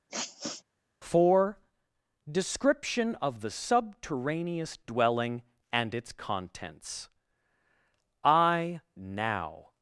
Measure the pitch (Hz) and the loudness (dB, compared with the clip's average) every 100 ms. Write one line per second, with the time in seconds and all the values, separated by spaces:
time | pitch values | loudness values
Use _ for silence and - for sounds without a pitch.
0 | _ - - - - - _ _ _ _ | _ -10 -8 -10 -10 -10 _ _ _ _
1 | - 170 175 190 196 214 _ _ _ _ | 2 4 6 6 4 -2 _ _ _ _
2 | _ _ - 165 185 - 269 294 - 247 | _ _ -4 -4 -4 0 2 2 -2 -2
3 | 226 - 139 113 107 - - 240 220 - | -2 -2 -4 -4 -8 -8 2 2 0 -14
4 | - 131 131 165 175 170 160 - - 113 | -6 -4 -2 -4 -4 -6 -8 -12 -4 4
5 | 117 120 120 120 _ _ _ 117 113 117 | 4 4 -2 -6 _ _ _ -2 -2 -6
6 | - - - 98 90 - 87 76 - - | -10 -14 -6 -6 -6 -12 -14 -14 -14 -14
7 | - _ _ _ _ _ _ _ _ _ | -16 _ _ _ _ _ _ _ _ _
8 | _ _ 143 160 170 170 170 170 _ - | _ _ 4 6 6 2 -2 -8 _ -16
9 | 95 98 110 101 80 80 - _ | -10 -4 -2 -2 -4 -10 -20 _